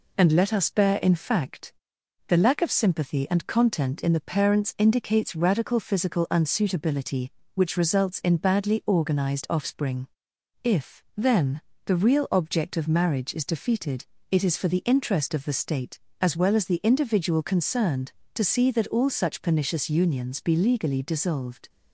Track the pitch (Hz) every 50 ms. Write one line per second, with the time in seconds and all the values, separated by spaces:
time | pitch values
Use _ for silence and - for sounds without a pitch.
0 | _ _ _ - 185 160 156 165 196 - 220 202 - - _ 208 202 196 196 -
1 | - 185 180 - - - 233 180 135 - - - - - _ _ _ _ _ _
2 | _ _ _ _ _ - 175 170 180 240 285 - 339 - - - - 196 170 -
3 | 143 - - 139 135 - 180 175 - - - 226 240 233 - - 139 127 147 -
4 | - 170 165 160 _ - - 202 202 202 208 208 202 - - - 214 220 220 247
5 | - - 220 220 214 - - 160 165 180 202 220 226 - 240 233 - - 202 180
6 | - 180 - 175 170 - 175 170 160 - - - 214 190 - 156 - 160 143 139
7 | 131 - 139 131 123 123 _ - - _ _ 190 185 - - 175 170 160 - 196
8 | 196 185 - - - 180 175 165 - 190 185 202 196 208 214 214 _ - 196 170
9 | 156 - 147 143 139 135 139 139 - - 170 156 - - - - 147 135 127 127
10 | 131 _ _ _ _ _ _ _ _ _ _ _ - 240 214 156 - - - -
11 | _ _ _ - 220 262 240 190 143 131 135 151 _ - - _ _ - 185 170
12 | 185 240 269 294 285 - - 190 160 - - 165 151 - - 170 147 156 156 170
13 | 180 175 147 131 127 - - 160 139 - 165 147 - - 233 - - 151 131 123
14 | - _ - - - _ 190 185 196 180 - - - 170 185 180 - - 254 277
15 | - - 202 156 143 - - 143 - 147 139 - - - 156 135 127 - - -
16 | - - - _ - 175 - 165 180 196 214 220 185 - 180 165 - 220 247 269
17 | 294 226 220 196 160 - 160 160 156 - 190 175 - - - 247 220 175 139 131
18 | 131 - _ - - - _ - 208 - - 247 247 262 233 233 220 - - 233
19 | 254 277 - - 190 156 - - - 170 160 156 143 - - 147 - - 151 165
20 | 185 175 143 127 123 127 131 - _ 170 160 165 185 240 247 226 - 147 135 131
21 | 135 - 170 151 - 185 160 139 127 123 123 - - - _ _ _ _